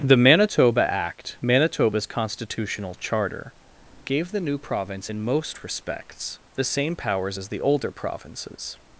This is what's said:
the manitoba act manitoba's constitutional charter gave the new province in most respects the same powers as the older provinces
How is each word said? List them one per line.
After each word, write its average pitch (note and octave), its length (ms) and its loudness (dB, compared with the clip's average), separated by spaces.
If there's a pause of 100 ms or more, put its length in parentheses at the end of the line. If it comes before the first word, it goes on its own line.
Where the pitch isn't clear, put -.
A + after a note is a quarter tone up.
the C3 140 8
manitoba B2+ 720 6
act - 520 -6
manitoba's B2 640 2
constitutional G#2+ 960 -6
charter G2+ 500 -4 (540)
gave E3 260 -2
the G#3 80 -2
new C#3+ 180 -2
province G2+ 520 -6
in G#2+ 180 -6
most D3 380 -2
respects - 760 -10 (180)
the C3 80 -2
same D3 320 -2
powers G2 440 -2
as F#2+ 100 -10
the F#2+ 140 -6
older C3 300 0
provinces - 840 -10 (240)